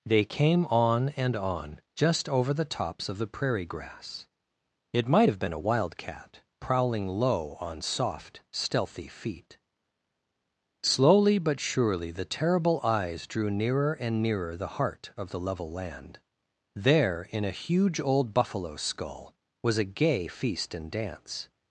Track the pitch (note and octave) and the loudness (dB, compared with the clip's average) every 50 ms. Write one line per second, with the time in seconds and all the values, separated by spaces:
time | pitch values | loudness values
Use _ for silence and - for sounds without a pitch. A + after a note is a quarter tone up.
0 | _ G#2+ A2+ G#2+ G#2 _ - - D3 D3+ E3+ F3 - - A2+ A#2 A#2 A#2 A2+ A#2 | _ 4 4 4 4 _ 0 2 4 4 6 4 4 4 4 4 6 6 4 4
1 | C3 C3+ - C3+ C3 B2+ A2+ G#2+ F#2+ F#2+ F2+ D#2+ D2 D2 D#2 - _ _ _ - | 2 0 -2 -2 -2 0 0 0 0 -2 -2 -2 -4 -8 -12 -14 _ _ _ 2
2 | C#3+ E3 D#3+ - - - C#3+ B2+ B2 C3+ C#3+ D3 D#3+ D3 - - F#2 E2 - - | 2 4 4 2 -2 0 2 2 2 2 0 -2 -2 -4 -2 -4 -4 -4 -4 -6
3 | - - G2 G2 A2+ G2 - - C#3 C3+ B2 G2+ F2+ E2 - F#2 - - - - | -8 -8 -4 -4 -4 -6 -2 -2 0 0 0 0 -2 -4 -8 -10 -10 -12 -16 -16
4 | - - - - - _ _ _ _ _ _ _ _ _ _ _ _ _ - A#2+ | -16 -14 -14 -14 -16 _ _ _ _ _ _ _ _ _ _ _ _ _ 0 0
5 | A#2 A#2+ D3+ G3+ A#3 F3 G#2+ F#2 F#2+ F2 E2 D#2 D#2 G#2 A#2 A#2 G2 E2+ - - | 2 4 6 6 6 6 4 2 -4 -4 -4 -2 0 0 0 2 0 -2 -6 -10
6 | - - D#2 - - - - - _ _ _ _ - - C3 B2+ B2+ B2 A#2 G#2+ | -12 -12 -12 -12 -16 -20 -20 -20 _ _ _ _ -2 0 2 2 2 0 0 -2
7 | G2 F#2+ F#2 G#2 B2 C3 A2+ F2 D#2 D2 D2+ - F2 E2+ D#2+ D#2 - - - - | -2 -2 -2 0 2 2 2 0 -2 -6 -8 -8 -8 -8 -6 -6 -6 -6 -2 -2
8 | C3 G#2+ D#2+ D#2 - - - - _ _ - - - - - B2+ G2 - - - | -2 -2 -4 -6 -12 -18 -20 -20 _ _ -8 -6 -6 -2 -2 -2 -2 -2 -8 -14
9 | D#2 C#2+ - - - A#2+ F2+ - _ _ - _ _ _ _ _ _ _ _ _ | -14 -14 -16 -8 -8 -8 -8 -8 _ _ -20 _ _ _ _ _ _ _ _ _
10 | _ _ _ _ _ _ _ _ _ _ _ _ _ _ _ _ - - - - | _ _ _ _ _ _ _ _ _ _ _ _ _ _ _ _ -4 -2 2 6
11 | C3 D3 F#3+ G#3 G3+ G3+ G#3 G3+ D#3+ D#3+ C#3+ - - - - C3 A#2+ G#2+ F#2+ E2+ | 8 8 8 8 6 4 2 2 0 0 -2 -2 -4 -4 0 2 2 2 2 0
12 | E2+ E2 E2 F#2 F#2 - - - D#3 E3+ F3+ F3+ D#3+ E3+ E3+ D3 - A2+ A2+ G#2 | -2 -6 -6 -6 -6 -6 -4 -2 0 2 2 2 2 2 0 2 2 2 2 2
13 | F#2+ F2 E2 E2 - - - A2+ G#2+ G#2 G2+ G2+ G#2+ A#2+ C3 C#3 C#3+ D3 D#3 - | 0 -2 -6 -8 -10 -6 -2 -2 0 0 0 0 0 0 2 0 0 0 -2 -2
14 | B2+ A#2 A2+ A2 A2 A2+ G#2+ G2 F2 E2 E2+ E2+ G2 F#2 - - C#3 A2 - _ | -2 -2 0 2 2 2 0 0 -2 -6 -6 -6 -6 -6 -2 -2 -2 -2 -2 _
15 | - - - - G2 F2+ - F2+ F2 F#2+ F#2 F2+ F2 D#2 E2 F2+ F#2 F2 D2+ - | -18 -16 -10 -10 -10 -6 -6 -4 -4 -4 -4 -4 -6 -8 -6 -6 -6 -8 -8 -12
16 | C2+ - - - _ _ _ _ _ _ _ _ _ _ _ G2+ G2 B2+ D3+ D#3+ | -14 -16 -20 -20 _ _ _ _ _ _ _ _ _ _ _ 0 4 4 6 6
17 | B2+ G2 F2 E2 F2+ - - G#2+ G#2 G2 F#2 - - - F3 F3+ G3 G3 D#3 - | 4 2 0 -2 -6 -6 -4 -2 -2 -2 -4 -6 -4 0 2 2 2 2 0 0
18 | C#3+ C#3 C3+ C#3 C3+ A2+ G2+ B2 A#2+ - - G#2 F2+ D#2+ D2+ D2 - - - - | 0 2 2 2 0 2 2 2 2 2 -2 -4 -4 -4 -8 -8 -8 -8 -6 -6
19 | F2 D2 C#2 - - - _ _ _ _ _ _ - A#2 A2 A2 G#2 F#2+ G2 - | -8 -8 -8 -12 -16 -18 _ _ _ _ _ _ 0 0 2 2 0 -2 0 0
20 | D3 E3 C3+ G2 F2 E2 - - - A#2+ F2+ - - - - E2+ D#2+ D#2+ E2 A2 | 2 2 2 0 -2 -6 -6 -2 -2 -2 -2 -2 -6 -6 -6 -8 -8 -6 -4 -4
21 | A2+ F#2 D2 - _ - - - - _ _ _ _ _ | -4 -4 -8 -12 _ -12 -12 -12 -12 _ _ _ _ _